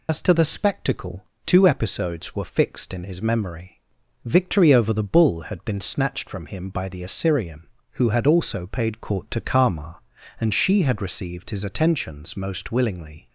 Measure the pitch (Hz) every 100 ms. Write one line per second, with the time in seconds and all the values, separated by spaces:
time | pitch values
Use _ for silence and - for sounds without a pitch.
0 | - 156 - 165 160 - 202 - - -
1 | 92 87 _ _ - 180 190 - 110 -
2 | 90 85 - 101 92 - 147 - - 92
3 | 90 90 110 117 95 82 90 _ _ _
4 | _ _ 117 160 - - 165 127 110 107
5 | 104 165 156 82 - 87 - 101 - -
6 | 139 - - 95 82 98 92 92 95 90
7 | 87 - 165 147 87 78 - _ _ -
8 | 120 117 120 170 - 95 90 - 113 107
9 | - 98 - - - 131 127 80 78 82
10 | _ _ - - 110 - - 202 139 110
11 | 95 - 90 87 - 101 104 - 160 160
12 | - 73 73 - 95 92 - 120 120 90
13 | 78 78 _